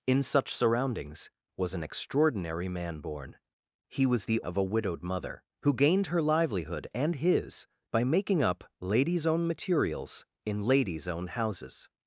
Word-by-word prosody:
In 130 +2 +4
such 140 0 +2
surroundings 115 - 0 0.3
was 90 0 -2
an 85 - -3
extraordinary 95 - 0
man 85 -4 -5
born. 70 -2 -8 0.5
He 135 -1 +2
was 120 -6 +1
the 115 0 +1
of 85 +2 -7
a 100 - +4
widowed 100 -3 -1
mother, 90 +1 -5 0.2
who 145 - +4
gained 165 +9 +4
her 170 0 +1
livelihood 105 - 0
and 150 +9 0
his 175 +6 +1 0.3
by 115 - +3
making 175 +4 +2
up 90 -6 0 0.2
"ladies' 135 - +2
own 165 +1 +2
materials" 170 0 -1 0.2
in 105 0 -2
ladies' 100 - +2
own 90 +1 -4
houses. 105 - -4
115 Hz, 155 wpm, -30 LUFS, 90-150 Hz, 0.5 s, In